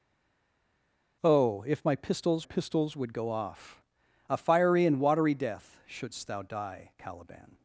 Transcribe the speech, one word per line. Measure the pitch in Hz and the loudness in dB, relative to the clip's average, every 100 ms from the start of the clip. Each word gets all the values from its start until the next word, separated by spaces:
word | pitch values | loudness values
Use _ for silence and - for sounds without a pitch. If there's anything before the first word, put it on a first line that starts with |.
| _ _ _ _ _ _ _ _ _ _ _ _ | _ _ _ _ _ _ _ _ _ _ _ _
Oh, | 170 151 120 101 110 | 4 6 4 0 -4
if | 151 | -2
my | 151 139 | 0 -2
pistols | - 185 175 165 | -2 -2 0 -2
pistols | - - - 165 151 147 | -2 -6 -2 -2 -2 -4
would | 120 | -6
go | 113 113 | -6 -6
off, | 110 98 87 - - _ _ _ _ - | -4 -6 -10 -20 -20 _ _ _ _ -6
a | 135 | -4
fiery | - 170 180 175 175 | 2 4 6 4 4
and | 135 | 4
watery | 143 156 156 | 2 4 2
death | 139 127 95 - - - | 0 -4 -8 -14 -20 -20
shouldst | - 123 - - | -12 -12 -12 -10
thou | 101 | -10
die, | 95 107 101 92 85 _ | -8 -8 -8 -12 -20 _
Caliban. | 95 87 85 87 - - | -14 -14 -18 -20 -20 -20